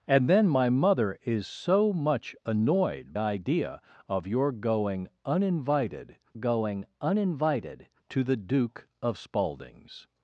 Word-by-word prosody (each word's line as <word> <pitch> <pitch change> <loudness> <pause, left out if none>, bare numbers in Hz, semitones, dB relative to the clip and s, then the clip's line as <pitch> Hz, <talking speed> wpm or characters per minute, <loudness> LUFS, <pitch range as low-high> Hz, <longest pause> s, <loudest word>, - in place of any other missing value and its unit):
And 135 -2 +5
then 205 +3 +7
my 130 -6 +4
mother 125 - +3
is 110 -5 -2
so 200 +4 +2
much 150 - -1
annoyed 115 - +1
idea 105 -4 -1 0.3
of 95 -2 -3
your 135 +6 +1
going 105 -5 -1 0.2
uninvited 150 - 0 0.2
going 110 -4 -2 0.2
uninvited 155 - -1 0.2
to 135 - +1
the 130 +1 +1
Duke 120 +3 -2
of 120 -5 -1
Spalding's." 60 - -6
125 Hz, 115 wpm, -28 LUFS, 110-155 Hz, 0.3 s, then